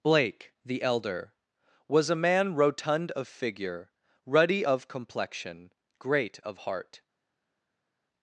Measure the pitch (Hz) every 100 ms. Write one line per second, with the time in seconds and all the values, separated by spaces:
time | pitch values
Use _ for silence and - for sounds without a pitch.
0 | 151 156 117 - - _ 123 127 127 120
1 | 107 90 - _ _ _ _ _ _ 147
2 | 151 165 170 185 196 147 147 139 151 151
3 | 170 139 127 - 120 101 95 87 92 _
4 | _ _ - 147 170 202 147 131 - 131
5 | 120 117 95 - 92 85 90 _ _ _
6 | 127 143 107 - 107 98 - 92 - -
7 | _ _ _ _ _ _ _ _ _ _
8 | _ _